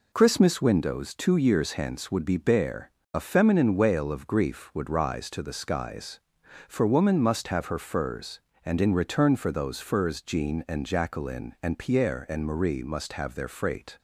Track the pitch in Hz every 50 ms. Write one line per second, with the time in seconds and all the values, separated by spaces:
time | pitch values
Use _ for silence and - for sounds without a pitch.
0 | _ _ _ - 220 233 - - 196 175 - - 139 127 104 82 73 80 62 65
1 | 71 - - - - 180 180 170 135 127 104 80 71 - - - 73 65 64 -
2 | - - 98 92 78 85 90 85 - - 117 110 82 65 - - - _ _ _
3 | _ _ - 82 - - - 180 208 220 202 175 135 110 95 92 110 110 92 78
4 | 73 73 76 69 71 - 107 110 92 69 - - - - _ 78 69 73 78 82
5 | 78 69 - 60 62 - - - 78 71 67 - - - 78 67 62 58 - 53
6 | - - - _ _ _ _ _ _ - - - - _ - - 120 104 123 151
7 | 196 208 190 160 123 113 113 - - - 95 85 80 - 85 78 - - - 90
8 | 73 64 58 57 - - - - _ _ _ _ _ 85 85 87 101 104 95 90
9 | 85 - - - 147 147 135 - - 87 73 80 71 67 - - - - 120 104
10 | 92 85 76 - _ - - 82 73 73 76 82 - - 82 73 69 - 95 87
11 | 82 - - 82 73 65 64 60 53 58 - _ - 85 85 - - - 123 131
12 | 127 92 65 64 69 - 80 78 78 76 76 80 92 87 73 65 62 69 76 76
13 | - - - - 73 64 62 71 67 62 - - - 87 64 52 _ - - _